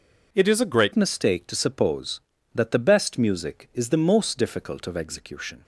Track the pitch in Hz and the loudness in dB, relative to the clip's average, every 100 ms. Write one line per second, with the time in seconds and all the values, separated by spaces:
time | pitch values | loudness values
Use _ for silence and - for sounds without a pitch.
0 | _ _ _ 202 190 220 226 117 104 - | _ _ _ 0 2 2 2 4 4 2
1 | 196 - 113 87 - - 139 - 98 69 | 0 2 0 0 -4 -4 -4 0 0 0
2 | 67 - _ _ _ - 113 123 120 208 | -8 -12 _ _ _ -4 0 0 4 4
3 | - - 110 90 80 - - 123 117 160 | 2 0 0 0 -6 -12 -12 -8 -2 0
4 | 165 220 - - 113 - - 69 - 87 | 4 2 0 -2 -4 -4 -8 -10 -6 -8
5 | 78 - - 71 - 62 | -8 -12 -14 -12 -12 -14